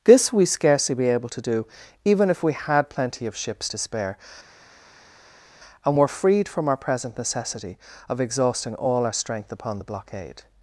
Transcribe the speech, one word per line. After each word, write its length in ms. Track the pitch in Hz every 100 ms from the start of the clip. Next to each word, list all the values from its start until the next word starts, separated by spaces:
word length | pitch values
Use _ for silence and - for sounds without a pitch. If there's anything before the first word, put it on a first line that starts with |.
"This 260 | - 262 -
we 140 | 214
scarcely 500 | 175 - 156 143 -
be 140 | 127 123
able 200 | 120 120
to 120 | -
do, 240 | 120 113 110 - - _
even 240 | 202 202 196
if 140 | 175
we 100 | 160
had 360 | 143 - 147 139
plenty 360 | - 127 -
of 100 | 113
ships 340 | - - 107 -
to 100 | 107
spare, 400 | - 113 98 98 - - - - - - - - - - - - - - - -
and 140 | 143 143
were 120 | 143
freed 400 | - 190 202 196
from 200 | - 147
our 80 | 135
present 400 | - 127 123 110
necessity 640 | 117 123 117 113 98 92 - - -
of 120 | 123
exhausting 540 | 123 127 127 117 123
all 300 | 113 135 123
our 80 | 120
strength 400 | - - 113 101
upon 280 | 110 117 104
the 60 |
blockade. 600 | 95 101 - 101 80 - _ _